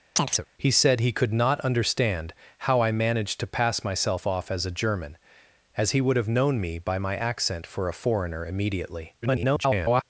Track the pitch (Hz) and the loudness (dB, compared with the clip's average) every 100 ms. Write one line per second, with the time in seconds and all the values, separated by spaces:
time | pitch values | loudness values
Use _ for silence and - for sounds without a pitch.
0 | _ - 139 - - _ 135 - 143 123 | _ 0 0 -2 -6 _ 2 4 4 4
1 | 123 - 117 113 120 143 131 120 110 - | 2 2 2 4 2 2 2 2 0 2
2 | 117 87 82 - - _ - 127 113 110 | 0 0 -6 -12 -20 _ 0 2 4 2
3 | 113 117 101 - 104 - 117 - 104 95 | 0 0 -2 -4 -4 0 0 0 -4 -2
4 | - 92 101 92 - 92 90 87 113 101 | -2 0 -2 -2 -4 -4 -4 -2 -2 -2
5 | 76 82 _ - _ _ _ - 110 135 | -6 -14 _ -20 _ _ _ -4 0 2
6 | 131 127 107 120 139 127 87 85 92 92 | 2 0 2 2 2 0 -2 -4 -4 -2
7 | 98 95 117 - - 87 - - 90 - | -2 -2 -4 -4 -4 -6 -8 -4 -4 -2
8 | 123 110 87 82 82 95 104 95 - 85 | 0 0 -2 -4 -4 -2 -2 -2 -6 -10
9 | - _ 117 131 120 147 135 104 90 123 | -12 _ -2 0 0 0 0 0 2 0